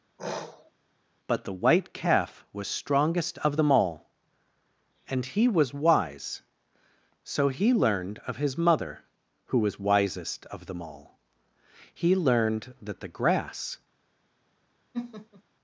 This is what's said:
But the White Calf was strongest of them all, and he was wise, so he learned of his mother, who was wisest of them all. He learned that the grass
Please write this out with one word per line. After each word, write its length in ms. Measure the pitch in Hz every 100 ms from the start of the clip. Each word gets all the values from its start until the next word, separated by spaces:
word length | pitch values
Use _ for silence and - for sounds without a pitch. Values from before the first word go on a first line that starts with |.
| _ _ - - - - _ _ _ _ _ _ -
But 180 | 117
the 80 | -
White 400 | 92 117 175 -
Calf 520 | - 170 120 90 - _
was 140 | 101 101
strongest 720 | - - 139 156 170 - -
of 180 | 151
them 160 | 147 151
all, 400 | 131 92 80 _ _ _ _ _ _ _ _ _ _ -
and 160 | 131
he 220 | 127 202 240
was 260 | 190 135
wise, 680 | 143 160 143 80 71 - - _ _ _ _ _ _ _ _
so 260 | - - 143
he 240 | 135 214
learned 460 | 240 123 98 92 107 -
of 100 | 117
his 200 | 143 131
mother, 460 | 170 147 82 76 _ _ _ _ _
who 120 | 123
was 200 | 104 -
wisest 680 | 101 101 101 90 82 - -
of 200 | 92 87
them 140 | 87
all. 380 | 80 73 73 _ _ _ _ _ _ - -
He 220 | - 170
learned 580 | 190 151 120 110 110 127 -
that 200 | 104 98
the 80 | 92
grass 680 | - 131 180 76 - - - _ _ _ _ _ _ _ _ _ _ _ 240 240 214 - 196 _ _